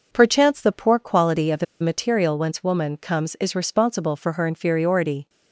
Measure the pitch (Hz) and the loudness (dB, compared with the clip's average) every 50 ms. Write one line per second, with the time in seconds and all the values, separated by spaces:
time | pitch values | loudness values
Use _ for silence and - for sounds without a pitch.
0 | _ _ _ - 240 226 - 277 285 294 285 - - 214 - - - 220 233 233 | _ _ _ 4 4 6 6 4 4 4 2 2 -2 -2 -2 0 0 2 2 2
1 | _ - - 180 170 170 160 160 156 156 156 151 175 _ _ _ 170 165 165 - | _ 0 2 2 2 2 2 0 0 -2 0 -2 -4 _ _ _ -4 -4 -4 -4
2 | - 240 233 214 180 156 151 147 160 160 160 - - 185 180 170 156 147 147 147 | -4 -2 0 0 0 0 0 -2 -4 -4 -6 -4 -4 -2 -2 -2 -2 -4 -6 -8
3 | - - 180 156 156 156 - - 196 185 - 185 175 - _ 214 226 240 - 190 | -6 -4 -4 -4 -4 -4 -4 -6 -6 -4 -4 -6 -6 -2 _ 0 0 0 -2 -4
4 | 160 156 147 - - 170 156 175 170 165 165 _ - 170 165 160 160 175 185 185 | -4 -4 -6 -4 -6 -6 -4 -2 -4 -4 -4 _ -2 -2 0 0 0 0 0 0
5 | 165 151 143 139 143 _ _ _ _ _ | -2 -2 -4 -6 -10 _ _ _ _ _